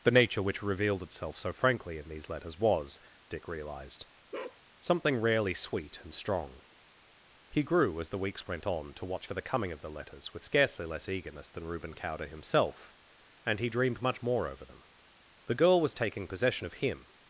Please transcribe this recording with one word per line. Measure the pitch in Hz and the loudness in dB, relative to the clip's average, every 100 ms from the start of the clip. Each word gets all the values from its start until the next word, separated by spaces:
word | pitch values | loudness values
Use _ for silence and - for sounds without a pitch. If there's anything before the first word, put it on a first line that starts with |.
The | - | 8
nature | 123 117 - | 8 6 4
which | 98 - | 2 0
revealed | 101 92 104 98 | -2 2 2 2
itself | 87 - 82 - | -2 -6 -6 -4
so | 92 | -6
frankly | - 127 120 - 80 | 2 4 4 -4 -8
in | 73 | -8
these | 78 - | -10 -6
letters | 78 85 80 | -6 -6 2
was, | 110 87 71 - - - - | 4 4 0 -10 -12 -20 -10
Dick | 78 - | -10 -6
realized, | 82 73 71 69 - - - - - - - - - | -6 -6 -8 -10 -12 -14 -18 -12 -10 -10 -14 -20 -10
something | - 175 151 127 | 0 2 2 2
rarely | 113 110 101 | 4 4 2
sweet | 90 - 104 76 - | -2 -2 -4 -4 -12
and | 85 | -10
strong. | - - 92 69 65 - - - - - - - - - | -6 0 0 -2 -12 -20 -20 -20 -20 -20 -20 -20 -20 -2
He | 151 | -2
grew | 139 170 120 80 | 2 4 4 2
as | 82 | -4
the | 98 | -2
weeks | 95 - - | -2 -4 -8
went | 85 101 | -4 -2
on | 85 73 | -2 -4
to | - | -8
watch | 92 92 | -6 -6
for | - | -4
the | 92 | -6
coming | - 131 95 | -2 -2 -2
of | 78 | -6
the | 80 | -10
letters | 76 71 71 - | -10 -12 -12 -10
with | 85 | -10
scarcely | - 143 135 - | 0 2 2 0
less | 82 78 - | -6 -4 -4
eagerness | 95 85 73 - | -4 -6 -12 -12
than | - 82 | -10 -6
Reuben | 85 80 | -6 -8
Cowder | 78 87 78 76 | -8 -6 -6 -8
himself, | 78 - 151 90 - - - - - - - | -8 2 4 2 -2 -20 -20 -20 -20 -20 -6
and | - 101 | -2 0
he | 120 | 0
dreamed | 113 127 107 | 2 2 2
much | 123 123 | -2 0
more | 120 120 76 | 0 2 0
over | 67 | -6
them. | - - - - - - - - - | -14 -18 -20 -20 -20 -20 -20 -16 -4
The | |
girl | 120 170 180 | 4 6 6
was | 151 | 4
taking | - 113 101 90 | 0 -2 -2 -6
possession | 92 123 - | 2 2 2
of | 87 | -6
him | - 131 73 - - | -2 -2 -2 -10 -20